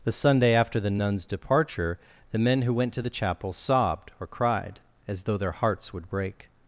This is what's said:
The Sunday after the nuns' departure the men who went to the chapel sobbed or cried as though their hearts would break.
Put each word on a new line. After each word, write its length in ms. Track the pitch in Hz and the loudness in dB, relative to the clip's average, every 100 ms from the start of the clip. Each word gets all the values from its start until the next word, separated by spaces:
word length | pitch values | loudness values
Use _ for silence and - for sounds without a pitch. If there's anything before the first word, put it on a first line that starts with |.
The 80 | - | -2
Sunday 420 | - 143 135 120 | 2 4 6 6
after 260 | 117 117 117 | 4 2 0
the 100 | 101 | 0
nuns' 360 | 101 101 101 | 0 0 0
departure 720 | - 95 - 139 156 - 85 87 - - - | -4 -8 0 2 2 -2 -4 -4 -12 -20 -6
the 80 | 110 | 0
men 240 | 117 131 | 2 2
who 100 | 123 | 0
went 200 | 120 123 | 0 -2
to 80 | 127 | -4
the 100 | 120 | -6
chapel 440 | - 98 85 98 | -2 -2 -2 -6
sobbed 580 | 90 - 131 101 80 - - | -6 0 2 2 -2 -8 -16
or 60 | 85 | -14
cried 520 | - 120 107 98 - _ _ - | -2 0 0 -4 -14 _ _ -8
as 160 | 95 | -6
though 140 | 101 101 | -2 -2
their 140 | 95 | -2
hearts 420 | - 113 95 - | 0 -2 -2 -8
would 160 | 90 85 | -12 -6
break. 400 | 98 95 - - _ | -4 -4 -8 -20 _